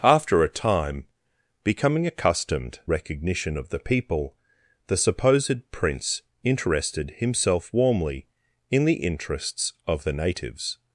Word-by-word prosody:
After 155 0 +7
a - - +2
time, 75 - -1 0.6
becoming 140 +10 +2
accustomed 85 - -1
recognition 80 0 -2
of - - -7
the - - -4
people, 115 - -1 0.5
the - - +1
supposed 135 -1 +3
prince 70 -4 -1 0.2
interested 80 - 0
himself 115 -8 +1
warmly 95 - +2 0.5
in 140 +4 +5
the 165 - +5
interests 85 - -3
of 80 -3 -1
the 80 - -1
natives. 85 +9 -4
90 Hz, 115 wpm, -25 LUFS, -, 0.6 s, After